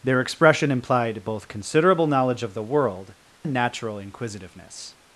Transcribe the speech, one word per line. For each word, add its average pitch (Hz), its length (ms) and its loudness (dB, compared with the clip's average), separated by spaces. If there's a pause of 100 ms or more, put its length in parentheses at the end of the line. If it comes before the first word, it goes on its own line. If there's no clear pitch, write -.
Their 131 160 2
expression 156 520 4
implied 120 520 -2
both 107 240 -6
considerable 160 600 2
knowledge 131 340 2
of 104 140 -6
the 110 80 -6
world 107 500 -2 (280)
a 170 60 -6
natural 120 500 -2
inquisitiveness. 98 960 -14 (200)